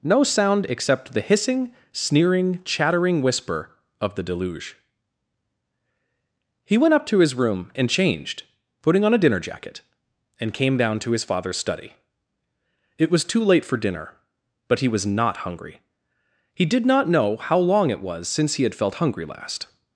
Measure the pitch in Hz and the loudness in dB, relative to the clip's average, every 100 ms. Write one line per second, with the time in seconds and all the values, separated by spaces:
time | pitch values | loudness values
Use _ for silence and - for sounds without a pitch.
0 | 147 233 277 - 202 202 185 123 - 131 | 2 2 2 2 2 0 -2 -4 0 -2
1 | - 110 - 208 - 254 254 _ _ - | 0 -6 0 0 2 -2 -4 _ _ -10
2 | - 147 175 185 185 180 - - 156 175 | 0 2 4 2 0 -2 -6 -2 0 2
3 | 180 170 131 - - 80 80 _ _ _ | 0 2 0 -2 -6 -8 -8 _ _ _
4 | 104 95 87 87 92 82 - - _ _ | -6 -4 -6 -4 -4 -6 -14 -18 _ _
5 | _ _ _ _ _ _ _ _ _ _ | _ _ _ _ _ _ _ _ _ _
6 | _ _ _ _ _ _ _ 214 320 302 | _ _ _ _ _ _ _ 4 6 4
7 | 285 202 160 127 120 95 87 - 123 - | 4 4 4 4 0 0 -6 -2 0 2
8 | 190 82 - - _ _ _ _ 156 185 | 0 0 -6 -12 _ _ _ _ 0 2
9 | 208 233 156 95 - - - - _ _ | 2 4 4 2 -4 -12 -16 -18 _ _
10 | _ _ _ _ 113 - 135 131 113 110 | _ _ _ _ -8 0 0 2 0 -2
11 | 120 113 - 92 90 - - 80 82 _ | -2 -2 -2 -4 -4 -4 -4 -6 -10 _
12 | _ _ _ _ _ _ _ _ _ - | _ _ _ _ _ _ _ _ _ -2
13 | 160 170 - 233 208 175 - 120 101 85 | 2 2 2 0 4 4 2 -2 -2 -6
14 | 78 _ _ _ _ _ _ 120 131 110 | -12 _ _ _ _ _ _ 0 0 0
15 | 101 101 117 - 92 87 80 - _ _ | -2 0 -2 -2 -10 -10 -16 -20 _ _
16 | _ _ _ _ _ - 165 247 240 262 | _ _ _ _ _ -2 0 2 2 2
17 | 214 165 104 110 - 175 180 208 170 85 | 2 2 2 -2 0 2 2 2 0 -2
18 | 92 85 87 - 151 - 117 - 101 - | -6 -8 -6 -2 -2 0 -2 0 -4 0
19 | 160 87 78 - - - - _ _ | -2 -2 -10 -12 -12 -12 -12 _ _